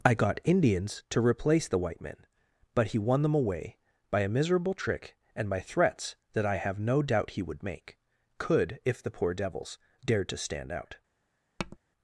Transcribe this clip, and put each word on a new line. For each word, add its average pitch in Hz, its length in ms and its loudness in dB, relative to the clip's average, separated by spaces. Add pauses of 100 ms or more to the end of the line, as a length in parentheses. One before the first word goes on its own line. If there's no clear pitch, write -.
I 123 120 6
got 104 280 2
Indians 113 680 2
to 123 100 2
replace 151 460 2
the - 100 0
white 87 240 -4
men, - 160 -12 (560)
but 113 140 2
he 117 100 -2
won 123 240 2
them 151 140 2
away 104 420 -2 (320)
by 104 120 2
a 98 80 0
miserable 175 440 0
trick - 420 -6 (200)
and 107 140 -4
by 95 100 0
threats - 560 0 (180)
that 107 120 0
I 101 100 0
have 98 240 -4
no 120 240 2
doubt 120 280 0
he 107 100 -4
would 80 200 -6
make - 360 -10 (400)
could 123 460 0
if - 200 -2
the 110 80 -4
poor 90 240 0
devils 95 420 -6 (260)
dared 107 260 0
to - 80 -6
stand 71 340 -8
out. - 260 -8 (1080)